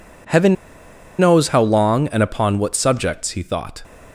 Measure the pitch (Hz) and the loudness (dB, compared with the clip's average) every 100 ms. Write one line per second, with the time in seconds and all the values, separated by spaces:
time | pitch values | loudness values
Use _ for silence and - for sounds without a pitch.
0 | - - - 165 196 190 - - - - | -20 -20 -2 2 2 0 -6 -20 -20 -20
1 | - - 180 170 143 131 110 110 107 117 | -12 0 4 4 2 0 2 2 2 0
2 | 151 110 104 - 104 101 101 - 135 123 | -2 -2 -2 -2 -2 0 -4 -2 -2 -2
3 | 90 78 - - 85 87 71 - - - | -4 -6 -8 -10 -8 -8 -8 -16 -20 -20
4 | - | -20